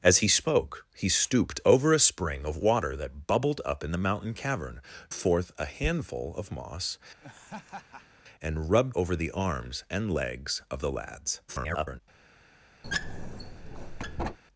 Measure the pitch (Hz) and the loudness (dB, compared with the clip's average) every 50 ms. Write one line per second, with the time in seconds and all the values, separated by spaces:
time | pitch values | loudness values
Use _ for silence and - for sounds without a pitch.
0 | - 92 95 - - 101 - - - 160 151 120 - - - - - _ _ - | 8 8 6 8 6 4 4 4 2 4 4 4 2 2 -12 -14 -16 _ _ -2
1 | - 95 - - - - 127 123 113 - - - - 92 113 131 135 156 160 147 | 0 2 2 2 2 4 4 4 4 2 -2 2 8 8 8 8 8 4 6 6
2 | - - - - 90 78 69 69 73 76 76 76 90 107 117 113 82 67 69 73 | 6 4 4 0 -4 -4 -4 -4 -4 -4 -4 2 4 4 4 4 2 -2 -4 -4
3 | 73 65 69 73 73 - 95 120 127 147 147 143 - 65 71 - 73 76 85 87 | -6 -8 -8 -10 0 2 2 2 4 2 0 0 -2 -4 -4 -2 -2 -2 -2 0
4 | 95 95 104 104 101 113 113 - - 139 135 95 71 62 60 60 - - - - | 0 0 0 0 -2 -6 -6 -4 -4 -4 -4 -4 -4 -8 -10 -12 -16 -18 -20 -20
5 | - - - - - 95 85 85 90 - - - 78 71 - - 139 156 170 170 | -16 -14 -12 0 4 4 4 4 2 -2 -4 -6 -6 -6 -4 -2 0 0 0 0
6 | - - - 60 62 80 82 - 92 - - 67 64 - 71 87 - - - _ | -4 -6 -6 -6 -6 -6 -6 -8 -8 -6 -8 -10 -8 -10 -8 -6 -6 -8 -8 _
7 | - - - - - 135 - - - - 208 202 - - - 185 - _ - - | -16 -20 -20 -20 -20 -20 -20 -20 -16 -14 -14 -14 -14 -14 -16 -16 -16 _ -20 -20
8 | - _ - - - - - _ - 80 78 78 78 80 98 117 131 131 120 87 | -20 _ -20 -20 -20 -20 -18 _ -6 -4 -4 -2 0 4 4 4 4 2 0 -2
9 | 92 82 90 78 82 69 - 92 95 92 76 64 57 62 64 - - _ - 98 | 0 0 0 -2 -2 -2 -2 -2 0 0 -2 -2 -6 -8 -10 -12 -10 _ -4 -4
10 | 110 104 82 71 67 62 62 64 69 - - - - _ - 69 73 71 65 57 | -2 0 0 0 -2 -4 -6 -8 -8 -8 -8 -8 -6 _ -8 -4 -2 -2 -2 -4
11 | - - 58 58 - - - - _ - - - 64 - - 71 76 - 65 65 | -8 -8 -14 -10 -8 -8 -8 -8 _ -10 -8 -6 -4 -2 -2 -2 -4 -4 -6 -12
12 | _ _ _ _ - _ _ _ - _ _ - - _ _ _ - - - - | _ _ _ _ -20 _ _ _ -20 _ _ -20 -20 _ _ _ -10 -4 -4 -4
13 | - - - - - - - - - - - - - - - - - - - - | -4 -4 -8 -8 -8 -8 -10 -10 -12 -14 -14 -14 -14 -12 -10 -10 -10 -10 -10 -10
14 | - - - - - - - - - - _ | -10 -8 -6 -4 -4 -4 -6 -10 -20 -20 _